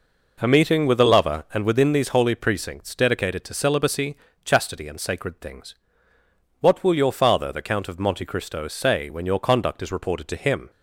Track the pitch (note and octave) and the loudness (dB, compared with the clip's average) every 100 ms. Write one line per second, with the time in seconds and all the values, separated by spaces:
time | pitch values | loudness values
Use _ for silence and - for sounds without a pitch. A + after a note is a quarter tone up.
0 | _ _ _ _ A#2+ C#3+ D#3+ D#3+ D3 A#2+ | _ _ _ _ 4 4 4 2 2 4
1 | A#2+ A2 D#2+ D2+ - A2 G#2 A2+ C#3+ D3 | 6 6 4 -6 -6 -2 0 2 2 2
2 | B2+ B2+ A#2+ A2+ A#2+ F#2+ - C#2+ - - | 2 2 2 0 -2 -2 -6 -12 -16 0
3 | B2+ A#2 F#2+ F2+ - - C#3+ D3 C#3+ - | 0 2 -2 -4 -8 -4 0 0 0 -2
4 | C#3 D3 _ _ - A#2 - - D2+ - | -6 -8 _ _ 2 2 2 -10 -12 -10
5 | - F#2 F#2 E2 D2 C2+ - - _ _ | -6 -6 -8 -10 -14 -14 -20 -20 _ _
6 | _ _ _ _ _ _ D#3 F#3 F#3+ D#3+ | _ _ _ _ _ _ 2 4 0 2
7 | C3+ - B2+ F2+ D2 C#2+ - G#2+ F#2+ E2+ | 0 2 2 2 0 -8 -4 -4 -4 -4
8 | G2+ F2+ F#2 F#2+ - E2 D#2 - C#3 G2 | -2 -2 -6 -6 -6 -8 -8 -4 -2 -2
9 | D2 D#2+ F2+ F#2+ - B2 D#2+ - F2 F#2 | -4 -6 -2 -2 2 2 0 -6 -8 -6
10 | - E2+ F2 E2+ C#3+ G#2 B1 _ | -4 -6 -6 -4 -2 -2 -6 _